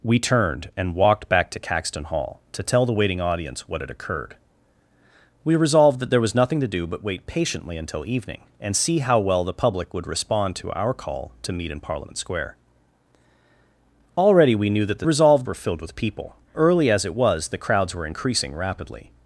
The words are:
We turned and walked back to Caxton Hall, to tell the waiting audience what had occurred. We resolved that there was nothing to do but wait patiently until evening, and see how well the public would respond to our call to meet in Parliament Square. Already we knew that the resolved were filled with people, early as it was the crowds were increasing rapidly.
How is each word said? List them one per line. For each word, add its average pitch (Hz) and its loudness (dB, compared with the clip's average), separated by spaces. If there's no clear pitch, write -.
We 117 2
turned 101 0
and 90 -4
walked 104 4
back 90 2
to - -10
Caxton 82 -6
Hall, 76 -6
to 98 -8
tell 123 2
the 120 -2
waiting 98 0
audience 85 -4
what 82 -4
had 65 -10
occurred. - -10
We 160 2
resolved 151 6
that 123 -6
there 123 4
was 110 0
nothing 127 2
to 135 0
do 90 -4
but 90 -8
wait 95 -6
patiently 87 -4
until 78 -8
evening, 117 -6
and 104 -4
see 165 0
how 123 2
well 95 2
the 90 -4
public 92 -2
would 82 -6
respond 95 -2
to 87 -8
our 107 -4
call 69 -10
to 92 -6
meet 85 -6
in 76 -8
Parliament - -8
Square. 82 -6
Already 175 6
we 104 0
knew 104 0
that 101 -4
the - -2
resolved 151 4
were 90 -6
filled 87 -4
with - -12
people, - -8
early 165 4
as 101 2
it 90 -6
was 104 0
the 98 -6
crowds 98 0
were 85 -6
increasing 80 -4
rapidly. 82 -8